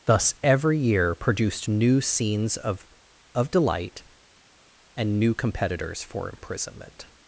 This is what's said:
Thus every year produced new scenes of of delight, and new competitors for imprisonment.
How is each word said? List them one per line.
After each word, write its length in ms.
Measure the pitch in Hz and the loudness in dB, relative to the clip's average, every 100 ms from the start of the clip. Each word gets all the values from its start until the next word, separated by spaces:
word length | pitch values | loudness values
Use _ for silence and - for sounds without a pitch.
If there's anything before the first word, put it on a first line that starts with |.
Thus 280 | - 107 - - | 4 2 2 0
every 360 | 147 135 156 156 | 2 4 4 2
year 340 | 123 101 87 | 2 4 2
produced 560 | 85 - 104 107 - - | 0 0 2 0 -2 -2
new 320 | 107 120 135 | 2 4 4
scenes 560 | 131 - 110 104 110 - | 0 -2 -2 0 -2 -4
of 300 | 113 92 - - _ _ _ | -6 -8 -10 -20 _ _ _
of 160 | 123 135 | -4 0
delight, 520 | 185 139 85 92 - - - _ _ _ _ _ _ _ - | 2 2 0 -6 -12 -20 -20 _ _ _ _ _ _ _ -4
and 220 | 107 104 | -2 2
new 160 | 113 | 0
competitors 680 | 113 120 - 92 87 82 87 | 0 -4 -2 -4 -4 -6 -10
for 280 | - 101 92 | -10 -10 -10
imprisonment. 760 | - - 95 - - - - - _ | -12 -12 -10 -10 -12 -20 -20 -20 _